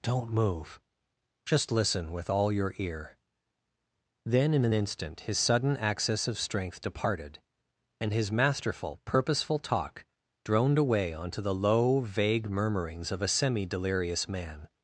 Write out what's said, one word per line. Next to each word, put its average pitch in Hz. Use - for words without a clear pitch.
Don't 120
move! 98
Just -
listen 101
with 85
all 101
your 98
ear." 82
Then 131
in 135
an 113
instant 101
his -
sudden 127
access 107
of 113
strength 92
departed, 82
and 110
his 107
masterful, 110
purposeful 147
talk -
droned 123
away 107
onto 87
the 98
low, 117
vague 107
murmurings 98
of 95
a 98
semi 120
delirious 92
man. 80